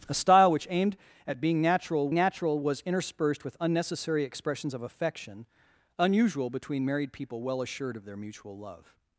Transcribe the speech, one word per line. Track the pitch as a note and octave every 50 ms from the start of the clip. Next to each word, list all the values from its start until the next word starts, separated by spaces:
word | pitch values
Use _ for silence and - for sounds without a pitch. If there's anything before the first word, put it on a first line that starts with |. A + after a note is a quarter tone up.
| - -
A | C#3+
style | - - F#3+ F#3 F#3+ F#3+ F3+
which | D#3+ D3 - -
aimed | F3+ F3 F#3+ G3+ F#3+ _ - - - - _
at | - C#3 B2+
being | C#3 D#3+ E3 D#3
natural | D#3+ E3 F3+ F3 - - E3 D3 C#3+ C#3+ D#3+
natural | E3+ F3+ F#3+ - - F#3 D#3+ D3+ D3+
was | C#3+ D3 C#3+ -
interspersed | - F3+ F3+ F#3 E3 - - - D#3+ D3 D3 - -
with | C3+ - _
unnecessary | E3+ E3 E3+ E3 E3+ - F3+ - - E3 D#3+ D3+ C#3+
expressions | B2+ - - _ D#3 C#3 - - D3 B2+
of | A#2+
affection, | A#2 A#2+ - _ E3+ D#3+ - - - - G2+ G#2 A#2 _ _ _ _ _ _ _ _ _ _
unusual | - F3 F#3+ G3 G#3+ A#3+ G#3+ D#3 C#3 B2+ B2
between | B2 C3 - - D3 C3+ C3
married | C3+ C#3 C#3+ D3 C3
people | - - C#3 - A#2+ A2+
well | A#2+ C3 C3 C3
assured | B2+ A#2+ - - C#3 B2+ A2+
of | A2 G2
their | G#2 G2+
mutual | G2+ G#2 G#2 G#2+ - - G#2 G2
love. | G2+ G#2 G2+ F2 E2 D#2 - _ _ _ _ _